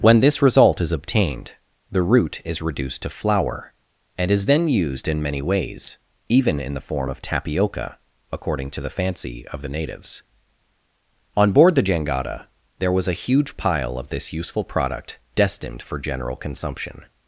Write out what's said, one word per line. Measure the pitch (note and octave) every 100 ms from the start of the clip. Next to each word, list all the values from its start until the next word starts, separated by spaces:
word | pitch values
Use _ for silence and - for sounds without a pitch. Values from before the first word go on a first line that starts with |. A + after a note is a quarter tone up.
When | A2 A#2
this | C3+ -
result | C3+ C3+ A2+ D#2+
is | E2
obtained, | D#2 - A2 E2+ B1 - - _ _ _
the | F#2+
root | F2 A#2+ D#2+ -
is | E2 E2
reduced | D#2+ D2 C2+ -
to | D#2
flour, | - G#2 G#2 C2+ - - _ _ _ _ -
and | F2+
is | G2+ G2+
then | D3 E3+
used | A#2 D#2 C2+ D#2
in | D#2
many | D2 C#2+
ways, | D2 G2 E2 G#2 - - _ _ _
even | B2+ A#2+ D2
in | C2+
the | C#2 -
form | D2 C2
of | -
tapioca, | - - - D2+ G#2 - G1+ - _ _ _
according | - - D2 C2+
to | D2
the | C2+
fancy | - F#2 F2+ B1+ A#1 -
of | C#2+
the | C#2
natives. | D2 C#2+ G1+ - - _ _ _ _ _ _ _ _ _ _ _ -
On | G#2
board | G2 F3
the | D3
jangada | G2 E2+ C#2+ C2+ C2 G#1+ - _ _ _
there | F#2
was | F#2 F2+
a | F2
huge | - C3+ C#3+ -
pile | F#2+ D#2 A#1+ B1+
of | C2+
this | C#2 -
useful | D#2 - G#2+
product | G2 - C2+ B1 - - _
destined | - G2 - A#1+ A#1
for | - D2
general | C#2 C2 B1 B1+
consumption. | D2+ C#2 D2 C#2+ - - - _